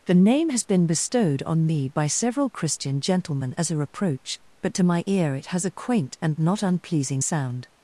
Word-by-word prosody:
The 185 - +3
name 245 - +6
has 240 -7 +1
been 185 -5 +3
bestowed 165 - +1
on 160 +1 +1
me 150 -4 0
by 150 +2 -1
several 245 - +1
Christian 140 -7 -2
gentlemen 145 -6 -1
as 170 -2 0
a 165 - -2
reproach, 145 -1 -4 0.2
but 190 - -3
to 190 - +1
my 175 -1 +2
ear 180 -8 +1
it 135 - -9
has 180 0 -2
a 190 - -2
quaint 215 - -2
and 160 -1 -1
not 180 +7 +1
unpleasing 160 -7 -1
sound. 135 -4 -2
165 Hz, 200 wpm, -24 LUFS, 145-190 Hz, 0.2 s, name